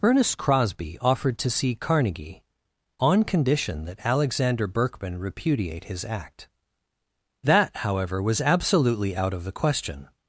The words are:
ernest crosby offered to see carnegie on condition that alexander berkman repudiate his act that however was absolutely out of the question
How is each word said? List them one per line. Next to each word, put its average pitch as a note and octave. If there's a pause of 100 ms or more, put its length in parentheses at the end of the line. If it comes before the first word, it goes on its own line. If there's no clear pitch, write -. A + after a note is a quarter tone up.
ernest B3+
crosby G#2
offered B2+
to B2+
see B2
carnegie F#2+ (560)
on F3+
condition C3
that F2
alexander B2+
berkman F#2+
repudiate F#2+
his F2+
act - (960)
that F3
however F#2+
was A2
absolutely B2+
out F#2+
of F2
the F#2+
question D2+ (180)